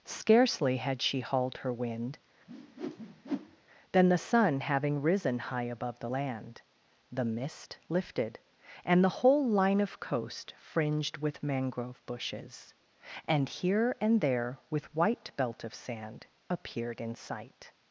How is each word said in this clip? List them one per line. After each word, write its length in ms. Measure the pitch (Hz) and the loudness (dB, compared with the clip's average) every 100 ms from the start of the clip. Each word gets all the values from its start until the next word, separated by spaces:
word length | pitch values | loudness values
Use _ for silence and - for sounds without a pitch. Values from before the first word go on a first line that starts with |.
Scarcely 720 | - - - 226 254 - 139 131 | -12 -6 6 6 6 2 0 2
had 240 | 135 131 | -2 -2
she 180 | - 135 | -2 -2
hauled 380 | 120 131 127 - | 0 0 0 -2
her 140 | 131 | -4
wind, 460 | 117 120 113 120 143 _ _ - - - - - - - - - 311 - - _ - _ | -2 -4 -4 -6 -8 _ _ -20 -20 -20 -10 -10 -10 -16 -16 -6 -6 -6 -20 _ -20 _
than 160 | 185 180 | 6 6
the 80 | 175 | 4
sun 440 | - 233 196 135 | 2 4 4 2
having 400 | 135 139 147 147 | 0 0 2 2
risen 380 | 147 196 143 123 | 2 2 0 -2
high 240 | - 127 | -4 -4
above 360 | 120 117 123 117 | -4 -4 -6 -6
the 100 | 117 | -4
land, 560 | 131 143 110 120 113 _ _ _ _ _ | -4 -4 -6 -10 -16 _ _ _ _ _
the 140 | 123 117 | -2 -2
mist 520 | 113 139 - - - _ | -2 -6 -8 -18 -20 _
lifted, 500 | 175 - - 113 - _ _ - - - | -2 -2 -4 -4 -6 _ _ -20 -12 4
and 180 | 180 | 6
the 60 | 190 | 6
whole 380 | - 254 285 262 | 6 6 6 4
line 340 | 202 190 196 | 2 4 2
of 180 | 202 - | 0 -4
coast 540 | - 131 117 - - - | -2 -2 -2 -10 -14 -18
fringed 580 | - 165 151 151 147 143 | -4 0 2 0 -2 -2
with 260 | 147 - | -4 -2
mangrove 580 | 147 135 131 123 120 123 - | -2 -2 -2 -4 -8 -10 -8
bushes, 680 | 120 - 110 117 - - _ _ _ - - - | -6 -6 -8 -12 -18 -20 _ _ _ -16 -12 0
and 220 | 151 135 | 2 2
here 460 | - 180 202 240 - | 0 0 2 2 0
and 220 | 214 226 | 2 4
there 380 | 151 123 120 135 _ | 4 2 -2 -6 _
with 260 | 151 - 151 | -4 -2 0
white 360 | 180 233 - - | 2 0 -8 -2
belt 280 | 123 113 | -2 -2
of 100 | 113 | -10
sand, 540 | - - 113 110 113 - _ _ | -10 -8 -8 -8 -14 -18 _ _
appeared 520 | 180 - - 117 117 | -6 -4 -4 -4 -4
in 140 | 117 117 | -6 -8
sight. 560 | - 117 117 _ - _ _ | -10 -10 -10 _ -20 _ _